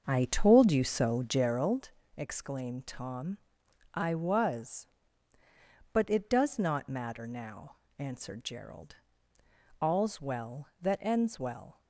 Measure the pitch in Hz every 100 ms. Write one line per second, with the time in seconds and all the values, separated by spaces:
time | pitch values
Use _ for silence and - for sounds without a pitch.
0 | - 131 127 - 202 240 233 139 127 -
1 | 117 120 120 135 120 120 160 262 - _
2 | _ - 143 - - 135 123 127 - -
3 | 127 127 156 202 _ _ _ _ _ -
4 | 165 165 170 208 214 120 117 - - _
5 | _ _ _ _ _ _ - - - 220
6 | 214 208 - 247 285 - 175 143 - 131
7 | 120 113 117 123 - 95 151 - _ -
8 | 139 127 - 110 - 117 104 - - -
9 | _ _ _ _ _ _ _ - 156 180
10 | 214 - 139 120 117 127 143 _ 180 196
11 | 214 233 226 - 127 107 - -